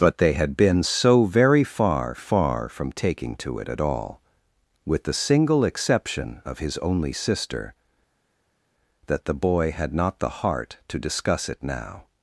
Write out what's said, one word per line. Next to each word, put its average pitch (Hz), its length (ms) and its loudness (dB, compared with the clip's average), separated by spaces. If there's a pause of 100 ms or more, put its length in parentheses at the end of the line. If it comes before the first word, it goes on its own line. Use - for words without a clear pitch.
But 87 160 2
they 82 160 4
had 71 240 -2
been 90 240 6
so 123 440 4
very 127 380 4
far 69 520 0
far 64 560 0
from 67 240 -6
taking 67 500 -4
to 60 160 -6
it 52 80 -8
at 60 140 -6
all, 64 400 -4 (640)
with 78 180 0
the 76 120 -4
single 147 500 2
exception - 800 -2
of 67 140 -10
his 76 180 -6
only 82 340 0
sister, 58 640 -6 (1300)
that 73 180 -4
the 80 100 -2
boy 82 380 0
had 76 220 -6
not 87 260 -2
the - 240 -6
heart 69 320 -4 (120)
to - 100 -8
discuss - 500 -4
it - 160 -10
now. 64 400 -8 (180)